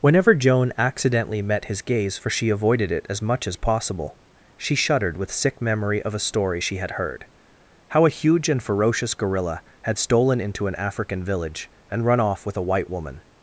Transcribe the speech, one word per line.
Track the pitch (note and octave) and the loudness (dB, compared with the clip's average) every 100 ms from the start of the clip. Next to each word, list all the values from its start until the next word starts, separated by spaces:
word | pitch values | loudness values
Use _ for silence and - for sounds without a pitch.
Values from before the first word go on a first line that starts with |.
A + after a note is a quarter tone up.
Whenever | C#3+ F3 F#3+ | 6 6 6
Joan | E3+ B2+ B2+ B2+ - | 6 6 4 2 0
accidentally | B2 - C3+ A#2+ A2+ G#2+ | -2 0 2 2 0 -4
met | G2+ G#2+ | 0 -2
his | - G2 | -2 -8
gaze | - A#2+ G2 - | -2 0 0 -4
for | A#2 | -6
she | - A2+ | -2 0
avoided | G#2 G#2+ A#2+ F#2+ | 2 2 2 0
it | E2 - | -2 -4
as | G2+ | -4
much | G#2+ B2+ | -2 -2
as | - | -4
possible | F2 - A2 - F#2 D2 - _ _ _ _ | -2 0 0 -2 -6 -8 -10 _ _ _ _
she | - | -4
shuddered | D3 - C#3 G2 | -2 2 0 0
with | E2 F#2+ | -4 -6
sick | - C3+ - | -2 -2 -2
memory | A#2 G#2+ G#2 G#2 | -2 -2 0 -2
of | A2 | -4
a | G#2 | -4
story | - A2 F#2+ F2 | -4 -2 0 -2
she | - F#2+ | -4 -6
had | F#2 | -6
heard | - E2+ A#1+ - _ _ _ _ _ _ | -6 -6 -8 -18 _ _ _ _ _ _
how | D#3 | 4
a | E3 - | 4 4
huge | D3+ E3 D#3 | 2 2 2
and | C3 | -2
ferocious | - G2+ G#2+ A#2 A#2+ | 0 2 2 0 -4
gorilla | - G2+ F#2+ F2+ D#2+ - _ | -2 -2 0 -2 -6 -12 _
had | - G#2+ | -6 -4
stolen | - A#2 C3 B2+ | 2 2 4 0
into | G#2 - G2+ | -2 -4 -4
an | F2+ | -4
African | G2+ - G#2+ F#2+ | -6 -6 -6 -6
village | F#2 F#2+ E2 D#2 - _ _ | -2 -4 -4 -8 -16 _ _
and | A2 | -2
run | A#2 A#2+ | 2 2
off | G#2+ G2 G#2 | 2 -2 -6
with | G2+ | -4
a | F2+ | -2
white | F#2+ - | -2 -2
woman. | F2+ D2+ C2+ _ _ | -8 -8 -14 _ _